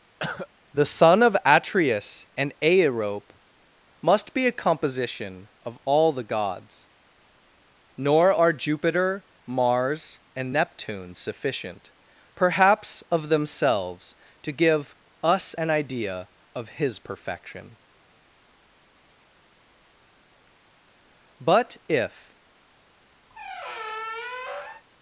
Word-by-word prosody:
The 145 +1 +2
son 170 +9 +9
of 240 -3 +6
Atreus - - +3
and 140 +2 -2
AErope 120 - +1 0.7
must 205 0 +2
be 260 -1 +1
a 245 - +3
composition 130 - -3
of 120 0 -12
all 155 +4 +4
the 130 -3 -7
gods; 105 -2 -6 1.1
nor 155 +8 +4
are 170 0 +4
Jupiter, 170 +7 -1 0.2
Mars, 125 +4 -1 0.2
and 130 0 -6
Neptune 105 - -3
sufficient, 90 - -6 0.4
perhaps, 190 +4 +3
of 160 -3 -1
themselves 145 - 0 0.3
to 155 - -8
give 155 -2 +1 0.3
us 175 +4 +2
an 160 -1 -4
idea 120 -12 -4 0.3
of - - -9
his - - -4
perfection. - - -13 3.6
But - - +2
if - - -3
150 Hz, 80 wpm, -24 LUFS, 125-170 Hz, 3.6 s, son